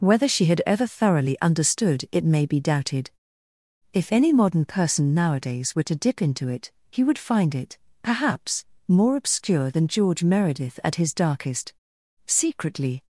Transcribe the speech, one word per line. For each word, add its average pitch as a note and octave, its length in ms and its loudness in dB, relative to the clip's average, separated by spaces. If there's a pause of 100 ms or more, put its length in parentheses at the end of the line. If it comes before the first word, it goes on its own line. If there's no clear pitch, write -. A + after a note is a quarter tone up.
Whether G#3+ 260 4
she - 180 2
had E3 200 2
ever G#3 220 0
thoroughly D3+ 560 0
understood D#3+ 680 0
it F3 120 0
may D#3 240 2
be D3 120 0
doubted. C#3 520 -2 (840)
If F3+ 180 0
any C#4 220 4
modern F#3 320 4
person D3+ 480 0
nowadays C3+ 640 -2
were D#3+ 80 0
to E3 120 -2
dip A#3+ 280 -2
into C#3 240 -2
it, B2 240 -8 (180)
he - 140 -2
would C4+ 160 0
find F#3+ 340 0
it, C3 240 -8 (240)
perhaps, A#3 640 -4 (220)
more G#3 280 4
obscure D3+ 540 -2
than D#3+ 180 0
George F3+ 360 0
Meredith E3+ 600 0
at E3 120 -2
his E3+ 180 -2
darkest. C#3+ 600 -2 (520)
Secretly C#3 760 -2 (160)